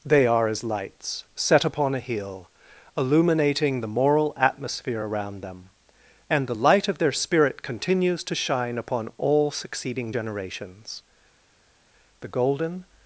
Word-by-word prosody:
They 145 -3 +6
are 115 -1 +3
as 110 0 -3
lights 105 -4 -6
set - - +5
upon 140 -2 0
a 130 - -2
hill, 100 -7 -7 0.5
illuminating 145 -2 +3
the 110 - -5
moral 145 +7 +2
atmosphere 130 -3 -1
around 105 -2 -6
them; 95 -1 -13 0.6
and 145 -4 +2
the 120 - -3
light 195 - +4
of 195 - -3
their - - +2
spirit 155 -6 +2
continues 180 - 0
to 180 -1 -4
shine 125 -5 -1
upon 115 -1 -4
all 150 0 +2
succeeding 125 -5 -6
generations. 105 -2 -8 1.2
The - - -11
golden 165 +8 -2
125 Hz, 135 wpm, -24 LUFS, 110-150 Hz, 1.2 s, They